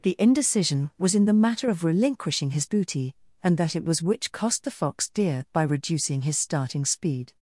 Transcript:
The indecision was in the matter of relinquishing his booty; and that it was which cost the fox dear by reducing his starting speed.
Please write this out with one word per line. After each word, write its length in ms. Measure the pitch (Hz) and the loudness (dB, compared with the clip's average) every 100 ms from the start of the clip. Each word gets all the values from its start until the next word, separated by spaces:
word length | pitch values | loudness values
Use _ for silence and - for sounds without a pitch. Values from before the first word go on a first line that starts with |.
The 120 | 196 - | 0 4
indecision 720 | 220 262 - 220 165 139 143 _ | 4 4 2 0 0 0 -2 _
was 160 | 185 | 0
in 120 | 202 | 4
the 80 | 202 | 4
matter 380 | 214 226 226 254 | 6 4 2 -2
of 140 | 170 | 0
relinquishing 680 | 165 170 262 262 165 - 139 | 0 2 2 0 -4 -2 -2
his 160 | 143 | -2
booty; 500 | - 208 180 143 131 - - _ | -2 -2 -2 -4 -6 -8 -20 _
and 140 | 185 170 | 0 2
that 180 | 165 | 0
it 100 | 165 | -2
was 180 | 165 160 | -2 -2
which 300 | 165 233 - | 0 -2 -6
cost 320 | - 220 - | -4 -4 -2
the 60 | 285 | -6
fox 380 | - 151 - - | -4 -4 -4 -6
dear 380 | - 196 131 - | -2 0 -2 -2
by 100 | 170 | 0
reducing 600 | 151 143 - 160 - 139 | 0 0 -2 -4 -2 -2
his 140 | 135 143 | -2 -4
starting 480 | - 147 131 143 | -2 -2 -2 -4
speed. 480 | 139 - 175 131 120 _ _ | -4 -2 -4 -4 -8 _ _